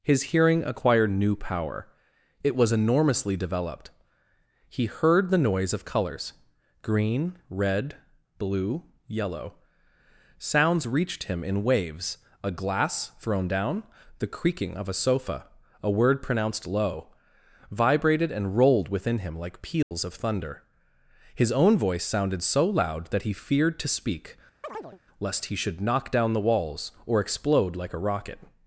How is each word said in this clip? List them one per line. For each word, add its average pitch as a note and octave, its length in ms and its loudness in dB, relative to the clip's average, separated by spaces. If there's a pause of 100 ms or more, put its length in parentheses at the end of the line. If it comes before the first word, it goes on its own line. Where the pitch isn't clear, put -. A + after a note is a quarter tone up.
His C#3 200 2
hearing E3 400 4
acquired A#2 480 4
new G2+ 240 2
power; D#2 520 -6 (560)
it C3+ 120 2
was A#2 160 6
enormously A2+ 680 2
developed. F2 540 -6 (760)
He A#2+ 200 -2
heard F3 420 4
the F3 180 4
noise F#2+ 260 2
of - 120 -6
colours. F2 480 -4 (480)
Green, A2+ 560 0 (140)
red, G2+ 460 -2 (420)
blue, G2 440 -2 (240)
yellow F2+ 480 -6 (840)
sounds D#3 480 2
reached C#3+ 380 -2
him F2 200 -4
in G2 200 0
waves F2+ 520 0 (260)
a G2+ 80 -2
glass F#2+ 600 -4 (100)
thrown G2 260 -2
down, G#2 380 -2 (360)
the G#2 80 -2
creaking G2+ 460 -2
of F#2+ 140 -6
a F#2+ 60 -6
sofa, B2+ 560 -2 (320)
a G#2+ 80 0
word B2 320 4
pronounced A2 440 -2
low, F#2 420 -2 (600)
vibrated D#3 640 2
and G2 240 -2
rolled A#2+ 320 6
within G#2+ 300 -2
him E2+ 200 -6
like F2 220 -10
peals - 460 -4
of A2 80 -8
thunder. G2 480 -6 (720)
His A2+ 180 2
own E3+ 240 6
voice F#2+ 280 0
sounded F#2+ 380 -2
so - 220 2
loud E2 440 -2
that G2+ 160 -2
he G#2+ 100 -2
feared D3+ 460 0
to - 80 -6
speak, - 500 -6 (840)
lest - 260 -4
he - 100 -6
should F2+ 240 -6
knock A#2+ 300 -2
down A#2 220 2
the G#2+ 140 0
walls F2 440 -2 (160)
or A2+ 140 2
explode G2+ 560 0
like F2+ 180 -6
a E2+ 100 -6
rocket. G2+ 360 -6 (260)